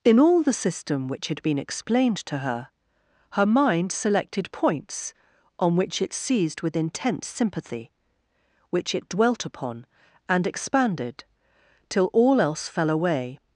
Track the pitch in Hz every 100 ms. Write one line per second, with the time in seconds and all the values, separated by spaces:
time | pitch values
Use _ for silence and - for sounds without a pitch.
0 | 240 226 320 349 302 - 190 - - 143
1 | 131 139 - 151 156 143 - - - 240
2 | 254 196 - 139 135 120 120 _ _ _
3 | _ _ _ - 202 240 285 170 180 -
4 | 214 202 - - 180 - 311 147 - -
5 | - _ _ _ _ - 175 170 190 -
6 | 190 - - 247 160 - 165 165 160 -
7 | - 160 - - 226 165 - 117 117 _
8 | _ _ _ _ _ _ _ 180 170 175
9 | - 180 233 240 156 - 127 117 - _
10 | _ _ - 180 180 - - 269 247 151
11 | 120 - - _ _ _ _ _ _ 202
12 | 185 226 247 269 151 160 - - 156 156
13 | 180 147 123 131 _